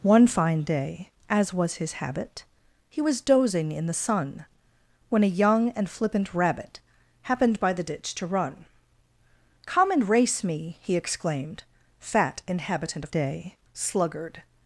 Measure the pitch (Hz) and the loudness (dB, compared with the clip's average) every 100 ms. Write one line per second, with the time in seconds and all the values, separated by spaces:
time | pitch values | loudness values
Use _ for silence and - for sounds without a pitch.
0 | 196 226 240 - 165 160 147 151 143 170 | 8 8 8 6 2 0 0 -2 -4 -8
1 | 185 _ _ 208 196 180 175 - 160 - | -16 _ _ 0 0 0 -2 -4 -8 -8
2 | 135 151 - - - _ _ _ _ - | -8 -8 -10 -14 -20 _ _ _ _ -2
3 | 302 254 - 269 254 180 156 151 165 170 | -2 0 4 4 4 0 -2 -4 -4 -4
4 | - 202 139 160 - _ _ _ _ _ | -2 -2 -2 -10 -20 _ _ _ _ _
5 | _ 226 202 175 208 220 233 233 185 - | _ 2 2 4 4 4 2 -2 -6 -2
6 | 220 208 196 175 175 - - - _ _ | -2 0 -2 0 0 0 -8 -20 _ _
7 | _ _ - 254 240 214 185 180 165 151 | _ _ -4 2 2 2 -2 -2 -6 -8
8 | - - 170 190 147 - - _ _ _ | -10 -8 -4 -2 -2 -6 -20 _ _ _
9 | _ _ _ _ _ _ - 349 381 349 | _ _ _ _ _ _ -2 2 4 4
10 | 196 233 240 - 180 156 160 - - 175 | 4 4 2 0 -4 -6 -8 -12 -2 -2
11 | - - 170 143 156 - _ _ _ _ | -2 -4 -4 -4 -8 -14 _ _ _ _
12 | - 220 143 - - 180 147 165 160 160 | -2 0 0 -4 -6 -6 -4 -6 -6 -10
13 | 151 165 139 160 175 _ _ - - 202 | -6 -4 -2 -6 -12 _ _ -10 -4 0
14 | 170 151 165 - _ _ | -2 -4 -12 -16 _ _